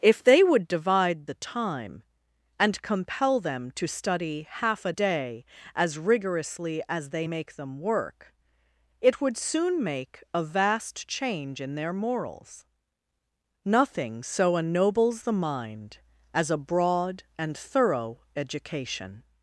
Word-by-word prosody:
"If 220 0 +7
they 265 +9 +11
would 250 - +5
divide 175 -2 +2
the 140 - -7
time, 185 - -6 0.6
and 205 0 +4
compel 255 +7 +1
them 130 - -5
to 175 - -3
study 160 -4 -3
half 220 -4 -1
a 180 - +1
day 150 - -1 0.3
as 170 -3 +1
rigorously 170 -5 0
as 160 -4 -4
they 160 -1 -3
make 160 -2 -6
them 140 -2 -10
work, 220 +6 -3 0.7
it - - +5
would 270 -5 0
soon 335 +4 0
make 135 - -5
a 170 -1 +1
vast 195 +7 0
change 150 - -4
in 135 +1 -7
their 155 +3 -3
morals. 230 +6 -5 1.0
Nothing 200 - +2
so 175 +6 +2
ennobles 205 +8 +2
the 235 - 0
mind 120 - -4 0.3
as 165 0 +1
a 160 - +2
broad 175 +4 0
and 155 -2 -5
thorough 125 - +1 0.2
education." 130 - -6
175 Hz, 130 wpm, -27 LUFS, 145-210 Hz, 1.0 s, they